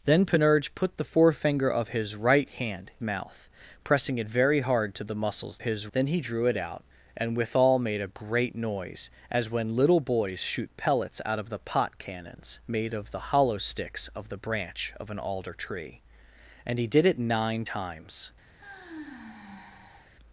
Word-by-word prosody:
Then 160 +7 +7
Panurge 150 -4 +5
put 185 -1 -3
the 155 - -1
forefinger 150 -4 +4
of 115 -1 -1
his 110 -3 -3
right 130 +6 +4
hand 100 -6 -6
mouth, 105 -4 -6 0.3
pressing 135 -3 +3
it 115 -2 -3
very 130 +6 +4
hard 115 -6 0
to 100 - -5
the 110 +1 -6
muscles 105 -1 -2
his; 110 -3 -3
then 130 +1 +2
he 175 +5 0
drew 115 -4 -1
it 120 -4 +2
out, - - -6 0.3
and 115 +1 -2
withal 130 +3 +5
made 105 -4 -2
a 100 -2 -6
great 115 +3 -2
noise, 105 -5 -5 0.2
as 120 -2 0
when 115 0 -2
little 165 +6 +6
boys 115 -8 -1
shoot - - -1
pellets - - 0
out 110 0 -1
of 105 - -8
the - - -6
pot - - -1
cannons 90 -3 -9
made 115 0 -2
of 105 -1 -7
the - - -8
hollow 135 -6 +4
sticks - - -1
of 105 0 -12
the 100 - -8
branch 105 -2 -4
of 105 - -11
an 105 -2 -7
alder 95 -1 -6
tree, - - -9 0.6
and 120 0 -2
he 120 -1 0
did 150 +9 +5
it 190 -3 +5
nine 115 -1 0
times. - - -3
115 Hz, 170 wpm, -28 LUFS, 105-130 Hz, 0.6 s, Then